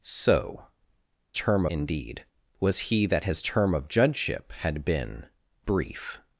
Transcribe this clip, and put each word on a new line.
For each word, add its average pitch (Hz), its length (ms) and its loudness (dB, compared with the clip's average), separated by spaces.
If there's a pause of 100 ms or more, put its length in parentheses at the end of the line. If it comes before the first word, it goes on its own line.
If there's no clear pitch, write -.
So - 640 0 (680)
"term," 98 320 2
indeed, 73 580 -4 (340)
was 95 200 2
he 104 280 2
that 85 180 0
his 90 180 0
term 98 320 2
of 73 140 -4
judgeship - 640 0
had 76 320 -4
been 55 420 -4 (380)
brief. - 560 -4 (180)